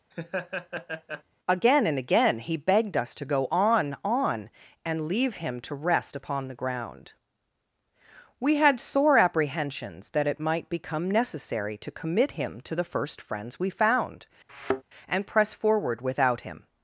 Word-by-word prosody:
Again 235 - +5
and 145 -3 0
again 125 -2 +3
he 160 +8 -3
begged 195 +7 +2
us 120 - -1
to 145 - -6
go 135 -1 0
on 190 -7 +3
on, 200 - 0 0.4
and 160 -2 -3
leave 230 +5 +1
him 155 -7 -5
to 130 - -7
rest 155 0 0
upon 140 -1 -5
the 130 - -10
ground. 125 -1 -6 1.2
We 295 +4 +3
had 290 -4 +6
sore 280 +2 +4
apprehensions 145 - +1
that 150 -1 +1
it 145 - -1
might 160 +1 -2
become 170 0 -4
necessary 150 - 0
to - - -7
commit 210 - 0
him 120 - -5
to 160 - -5
the 175 +1 -1
first 165 -3 -3
friends 110 +4 -8
we 190 +2 -1
found, 220 +6 +1 0.8
and 190 +2 -1
press 215 -1 +4
forward 210 - +1
without 130 -2 +1
him. - - -13
160 Hz, 145 wpm, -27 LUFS, 135-210 Hz, 1.2 s, had